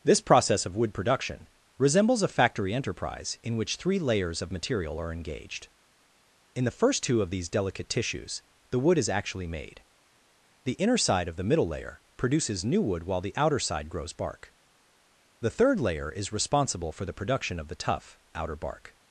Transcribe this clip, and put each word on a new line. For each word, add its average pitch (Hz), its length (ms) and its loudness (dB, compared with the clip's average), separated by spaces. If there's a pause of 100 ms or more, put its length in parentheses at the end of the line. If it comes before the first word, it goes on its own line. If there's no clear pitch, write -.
This 226 180 6
process 120 440 4
of 92 100 -10
wood 110 200 0
production 113 520 -2 (300)
resembles 196 460 4
a 170 40 2
factory 113 460 2
enterprise 85 720 -6
in 117 120 -2
which 110 200 -2
three 190 240 0
layers 101 420 0
of 87 100 -6
material 85 460 -2
are 82 160 -4
engaged. 80 540 -10 (880)
In 127 80 0
the 120 140 0
first 262 260 2
two 120 180 4
of 92 80 0
these 90 200 -4
delicate 98 380 -2
tissues - 540 -4 (300)
the 127 80 2
wood 170 180 6
is 120 120 2
actually 95 380 -4
made. 78 360 -10 (800)
The - 160 -4
inner 226 180 4
side 90 300 2
of 85 80 -8
the 90 80 -4
middle 110 240 4
layer 69 340 -8 (160)
produces 120 480 0
new 165 160 2
wood 92 220 0
while 92 180 -2
the 95 140 -6
outer 143 240 2
side 76 300 -4
grows 85 240 -6
bark. - 420 -8 (840)
The 113 100 0
third 254 280 4
layer 78 320 0
is 101 200 -6
responsible 104 600 0
for - 140 -8
the 87 80 -8
production 104 460 -4
of 76 80 -8
the 80 80 -8
tough, - 440 -4 (140)
outer 80 220 -6
bark. - 420 -10 (140)